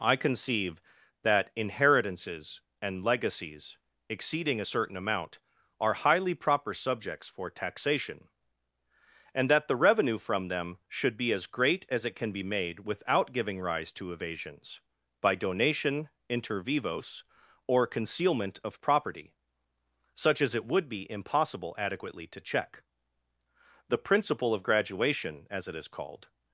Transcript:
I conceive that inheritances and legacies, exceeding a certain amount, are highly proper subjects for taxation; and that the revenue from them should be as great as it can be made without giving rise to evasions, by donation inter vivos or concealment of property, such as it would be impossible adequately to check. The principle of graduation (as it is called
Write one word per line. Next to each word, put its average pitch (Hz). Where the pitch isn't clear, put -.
I 120
conceive 113
that 104
inheritances 101
and 95
legacies, 95
exceeding 147
a 101
certain 101
amount, 92
are 110
highly 180
proper 143
subjects 107
for 90
taxation; -
and 131
that 147
the 135
revenue 156
from 98
them 87
should 120
be 120
as 95
great 143
as 117
it 113
can 110
be 98
made 92
without 127
giving 104
rise 82
to 90
evasions, 82
by 98
donation 135
inter 117
vivos 95
or 123
concealment 120
of 107
property, 92
such 151
as 120
it 110
would 160
be 110
impossible 98
adequately 95
to -
check. -
The 117
principle 147
of 101
graduation 98
(as 95
it 82
is 78
called 73